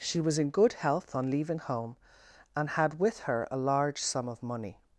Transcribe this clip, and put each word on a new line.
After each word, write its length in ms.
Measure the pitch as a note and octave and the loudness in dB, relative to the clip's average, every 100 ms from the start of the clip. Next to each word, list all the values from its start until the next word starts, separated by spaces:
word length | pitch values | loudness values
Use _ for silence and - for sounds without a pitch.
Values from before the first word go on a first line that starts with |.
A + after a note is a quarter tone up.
She 160 | - E3+ | -2 0
was 200 | D#3+ D3+ | 2 2
in 100 | C#3+ | 2
good 240 | E3+ A#3 | 4 4
health 420 | - D3+ D#3+ - | 4 0 0 -2
on 140 | C3 C3 | -2 0
leaving 300 | C#3+ D#3 E3 | 0 0 -4
home, 360 | - A#2+ A#2 A#2+ - - - - - | -2 -4 -4 -12 -20 -20 -20 -20 -8
and 160 | D3 D3 | -4 -2
had 280 | - D#3 D#3 | 2 0 2
with 220 | G#3 - | 0 0
her 260 | - A#2 - | -2 -2 0
a 80 | C3 | -2
large 420 | C3 C#3 D3 C#3 | 2 2 0 -2
sum 300 | - C#3 B2 | -4 -2 -4
of 120 | A#2 | -8
money. 380 | A#2+ A#2+ G#2 - _ | -6 -6 -8 -12 _